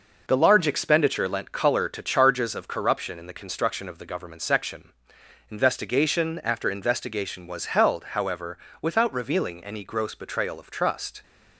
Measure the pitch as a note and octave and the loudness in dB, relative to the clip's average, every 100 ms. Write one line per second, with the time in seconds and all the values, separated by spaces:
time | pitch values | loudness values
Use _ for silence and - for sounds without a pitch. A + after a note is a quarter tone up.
0 | _ _ - C3 E3 G#3 D#3 - - D#3 | _ _ 0 4 8 6 4 -2 4 4
1 | D3 - F#2+ F#2+ - - D3+ A#2+ F2+ - | 4 2 0 -2 -4 2 2 4 0 -4
2 | - - C3 C3 A#2 G#2 - A2+ G#2 C#3 | -2 6 6 6 -2 -4 -6 -2 0 0
3 | - E2+ F2 - F#2+ - A2+ - F#2+ E2+ | -2 -10 -10 -12 -10 -2 -2 0 -8 -10
4 | E2+ F2+ F2 E2 - C#3 - D#2 - _ | -8 -8 -8 -10 0 0 0 -10 -16 _
5 | _ - - - _ G#2+ B2+ - G2+ B2 | _ -20 -20 -20 _ 2 2 2 -2 0
6 | D3+ - D#3+ D#3+ - A#2 G#2+ G2+ G#2+ B2 | 2 0 -2 -4 -4 -2 -2 0 -2 -2
7 | B2 G#2 G2 - F2 F2 - F#3+ G#3 F2 | -4 -4 -4 -8 -10 -8 -2 4 4 2
8 | - A2 G2 F2 E2+ F2+ - - D#3+ - | -4 -4 -2 -4 -6 -10 -16 -6 -2 0
9 | A#3 C3 A#2 F3 G#2+ F2 G2+ G#2+ F#2 A2 | 0 -2 -2 -2 -2 -6 -8 -8 -4 -2
10 | G#2+ - F#2+ - G2+ D#2+ - - F3 - | -2 -6 -6 -4 -2 -4 -12 0 0 0
11 | - - _ _ _ | -8 -12 _ _ _